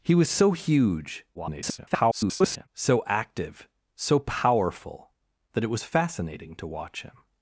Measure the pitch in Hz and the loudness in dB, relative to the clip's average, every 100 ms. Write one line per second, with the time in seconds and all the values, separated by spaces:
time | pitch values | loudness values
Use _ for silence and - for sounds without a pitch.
0 | - 175 160 - 202 170 - 147 117 80 | 4 4 4 4 2 2 2 4 4 2
1 | 76 - _ 87 80 73 - - - - | -6 -16 _ -10 -10 -6 -8 -8 -6 2
2 | 117 - 101 - - - - - - 123 | 2 2 -2 2 0 0 -12 -4 2 2
3 | - 104 113 - 87 - - _ _ - | 2 -4 -4 -8 -8 -10 -20 _ _ -12
4 | - 143 - - 123 120 90 - 82 - | 0 0 0 0 4 4 2 -4 -16 -16
5 | - _ _ _ _ - 113 113 - 160 | -20 _ _ _ _ -4 -2 -4 -2 -2
6 | 165 - 82 73 80 80 80 78 78 - | -2 -6 -8 -8 -14 -14 -10 -10 -10 -14
7 | - _ _ _ | -18 _ _ _